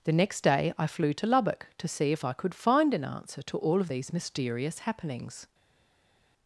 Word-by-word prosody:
The 160 - +1
next 180 +5 +3
day 150 +4 +4
I 155 - +2
flew 150 -1 0
to 180 +8 -3
Lubbock 260 +2 +3
to 175 - -5
see 150 -3 0
if 155 -2 -2
I 125 - -1
could 185 +5 -4
find 285 +6 +5
an - - -3
answer - - -10
to - - -5
all 160 +5 +3
of 185 -7 -2
these 130 +5 -6
mysterious 140 -3 -3
happenings. 170 - -7
160 Hz, 195 wpm, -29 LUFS, 145-190 Hz, -, find